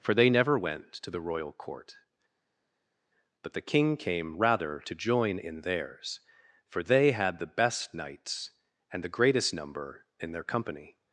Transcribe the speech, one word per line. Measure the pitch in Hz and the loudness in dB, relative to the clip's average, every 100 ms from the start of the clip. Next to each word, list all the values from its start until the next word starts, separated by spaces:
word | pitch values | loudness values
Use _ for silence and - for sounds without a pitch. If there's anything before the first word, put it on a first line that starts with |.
For | - | 2
they | 107 123 | 6 6
never | 123 123 139 | 6 4 2
went | 87 78 - | 0 -4 -10
to | - - | -16 -10
the | 85 | -8
royal | 82 82 76 | -4 -4 -4
court, | - - 64 - - _ _ _ _ _ _ _ _ _ _ _ _ _ _ | -10 -12 -12 -16 -20 _ _ _ _ _ _ _ _ _ _ _ _ _ _
but | - | -10
the | - | -8
King | - 147 151 147 | 0 2 4 0
came | - 85 82 80 | -2 -4 -4 0
rather | 113 113 78 73 - | 2 2 0 -6 -10
to | |
join | 82 107 123 110 92 | -6 0 2 2 -2
in | 82 80 | -6 -8
theirs, | 85 90 67 - - - _ _ _ _ _ | -2 -2 -4 -10 -14 -14 _ _ _ _ _
for | 90 | -8
they | 85 131 143 | 4 6 6
had | 110 95 87 | 4 -2 -2
the | 82 | -6
best | - 117 - - | 0 0 0 -8
knights, | 85 73 71 - - - _ _ _ _ | -8 -10 -12 -10 -10 -12 _ _ _ _
and | 92 | -8
the | 87 | -6
greatest | - 123 131 - | 4 6 6 0
number, | 82 71 73 69 - _ _ | -4 -8 -8 -10 -12 _ _
in | 82 | -8
their | 82 | -6
company. | - 120 117 73 73 _ _ | -2 -2 -2 -10 -14 _ _